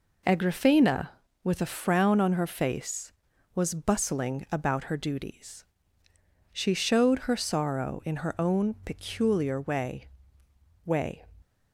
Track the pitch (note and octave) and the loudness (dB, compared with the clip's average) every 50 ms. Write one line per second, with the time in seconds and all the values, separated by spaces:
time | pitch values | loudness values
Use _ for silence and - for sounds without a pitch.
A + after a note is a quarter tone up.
0 | _ _ _ _ _ F#3+ F#3+ E3 F3+ F3+ F3 - - C4 C#4+ D#4 C4+ F3 C3 - | _ _ _ _ _ 2 2 2 2 -2 -2 4 4 6 8 8 6 6 4 0
1 | - - - _ _ _ _ _ _ F3+ F3+ - E3+ - - - - - F3 F3+ | -4 -8 -12 _ _ _ _ _ _ -2 -2 -2 -2 -6 -6 -4 0 2 4 4
2 | F#3+ G3+ G#3 G#3 G3 F3+ F3+ F3 F3 E3+ - - D#3 C3 - - - - - - | 6 6 4 4 4 2 2 0 0 -4 -2 -2 -2 0 0 -4 -6 -8 -10 -10
3 | - - _ _ _ _ _ _ _ _ _ F#3 F3+ E3+ F3 D#3+ - - G3+ - | -10 -14 _ _ _ _ _ _ _ _ _ -2 -2 -2 -2 -2 0 0 0 0
4 | - - D#3 C3+ B2+ B2+ C3 C3+ - _ - D#3 D3+ C#3+ C3 C3+ - - D#3+ C#3+ | 0 -2 -2 -2 -2 -4 -4 -6 -6 _ -6 -2 0 -2 -2 -2 -2 -6 -6 -4
5 | - D3+ C#3+ C3+ - - - _ - - - - _ _ _ _ _ _ _ _ | -4 -4 -4 -4 -8 -10 -14 _ -20 -20 -20 -20 _ _ _ _ _ _ _ _
6 | _ _ _ _ _ _ _ _ _ _ _ - - G3+ F#3+ - - - A3+ A3+ | _ _ _ _ _ _ _ _ _ _ _ -4 0 0 0 0 2 2 4 4
7 | A#3+ B3+ C4 C4 - - A#3+ - - - - D#3 D3+ D3 C#3 C3+ B2+ C#3 C#3 - | 4 4 2 0 -2 -4 -2 -2 -2 -2 -2 -2 0 0 -2 -2 -4 -4 -6 -6
8 | - D#3+ D#3 C#3+ D3+ E3 - - E3+ F3 F#3 G3 G3+ G#3+ A3 - - - - - | -6 -6 -6 -4 -4 -6 -4 -2 0 0 2 2 0 -2 -2 -6 -10 -12 -10 -10
9 | - - - - A3+ A3 G#3 F3 D3 C3+ C3+ C3+ C#3+ - C#3+ C#3 B2+ B2+ - C3+ | -10 -14 -4 0 0 2 2 2 0 -2 -2 -4 -4 -2 -2 -2 -2 -4 -8 -12
10 | - - - - - _ _ _ _ _ _ _ _ _ _ _ _ E3+ E3 D3+ | -14 -18 -20 -20 -20 _ _ _ _ _ _ _ _ _ _ _ _ -2 0 0
11 | - - - - - - - - - _ _ _ _ _ | 0 -4 -8 -12 -18 -20 -20 -20 -20 _ _ _ _ _